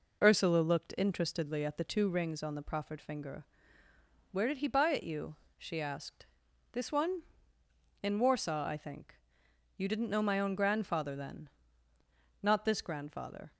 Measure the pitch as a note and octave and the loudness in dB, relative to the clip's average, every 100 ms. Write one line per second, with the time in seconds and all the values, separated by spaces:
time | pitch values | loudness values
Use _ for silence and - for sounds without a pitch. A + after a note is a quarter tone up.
0 | _ _ G#3 G#3+ F3+ E3+ D#3+ E3+ - - | _ _ 6 8 6 4 4 2 0 0
1 | G3 F3+ E3 - D3 D3+ D3 - D#3+ G#3+ | 0 2 -2 -2 -2 -2 -2 -2 -2 2
2 | G3+ F3 E3 D#3 D#3 D3 D3 D#3 - D#3 | 2 2 -2 -4 -4 -6 -4 -6 -6 -12
3 | - D3 C#3 C#3+ - _ _ - - _ | -8 -8 -8 -10 -14 _ _ -20 -20 _
4 | _ _ _ F#3 A#3 C#4+ C#4 C4+ D#4+ D4+ | _ _ _ -2 0 0 0 4 4 2
5 | - D3+ D#3 D#3 _ _ - D#3+ D3 C#3+ | -2 -6 -6 -12 _ _ -6 -4 -4 -6
6 | - _ - _ _ _ _ A#3+ A#3+ D4 | -10 _ -20 _ _ _ _ -6 0 0
7 | E4 F#4 - - _ _ _ _ _ _ | 0 -2 -8 -20 _ _ _ _ _ _
8 | G3+ G#3 B3+ B3 - D3+ D3 D#3 D3 C#3+ | -2 2 4 2 0 -2 -2 -6 -8 -12
9 | - - _ _ _ _ _ - F#3+ G#3 | -16 -20 _ _ _ _ _ -6 -2 -2
10 | A3+ G#3+ G#3+ G3 G3 F#3+ G3+ A3 G#3 E3 | 0 0 2 2 0 2 2 2 0 -2
11 | C#3+ C#3 C#3 - D3+ _ _ _ _ _ | -2 -6 -8 -10 -14 _ _ _ _ _
12 | _ _ _ _ G3+ G#3 G#3+ G#3+ - D3+ | _ _ _ _ 2 2 2 -2 -4 -8
13 | D3 - B2+ - - | -6 -8 -10 -10 -14